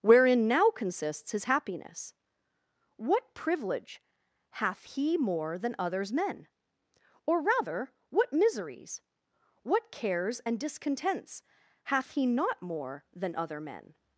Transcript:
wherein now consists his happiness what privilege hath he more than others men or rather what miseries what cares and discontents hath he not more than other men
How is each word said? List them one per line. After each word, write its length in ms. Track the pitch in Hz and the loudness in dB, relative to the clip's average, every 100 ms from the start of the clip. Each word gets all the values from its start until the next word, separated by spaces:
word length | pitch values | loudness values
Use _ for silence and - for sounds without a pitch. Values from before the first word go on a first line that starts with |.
wherein 460 | 208 247 254 247 220 | 10 8 10 6 4
now 220 | 269 440 | 4 4
consists 600 | - 196 - 151 151 - | 2 -6 -2 -4 -6 -8
his 140 | 208 | -6
happiness 680 | 226 277 - 175 - - - _ _ _ _ _ _ _ _ - | 0 -2 -2 -10 -12 -16 -16 _ _ _ _ _ _ _ _ -8
what 360 | 226 440 - | 0 0 0
privilege 680 | - - 330 202 131 - - _ _ _ _ _ | -6 -2 -2 -2 -4 -6 -20 _ _ _ _ _
hath 340 | - 208 190 | -4 -4 -4
he 320 | - - 294 339 | -10 -2 0 2
more 400 | 226 170 156 175 | 0 0 -2 -4
than 180 | 233 - | -4 -2
others 340 | 180 185 196 | -2 -2 -2
men 340 | 254 381 - - _ _ _ _ _ _ _ | -2 -2 -6 -16 _ _ _ _ _ _ _
or 160 | - 339 | 0 0
rather 500 | 302 494 202 165 262 _ _ | 2 0 0 -6 -8 _ _
what 240 | 320 480 | 0 2
miseries 680 | 294 440 269 160 123 - - _ _ _ _ _ _ | 4 2 2 -8 -12 -14 -16 _ _ _ _ _ _
what 280 | 226 427 - | -2 -2 -2
cares 500 | - 214 175 185 240 | -6 -2 -2 -2 -4
and 140 | 233 226 | -4 -4
discontents 840 | 285 - 294 269 359 339 - - _ _ _ _ | -4 -6 -4 -2 -2 -4 -8 -18 _ _ _ _
hath 260 | - 277 - | -4 -4 -2
he 140 | - | -2
not 360 | 254 240 403 - | 0 2 0 -4
more 440 | 180 160 131 143 _ | -6 -6 -8 -10 _
than 220 | 180 185 | -8 -6
other 260 | 165 160 151 | -4 -6 -8
men 320 | 151 92 52 _ _ | -10 -14 -18 _ _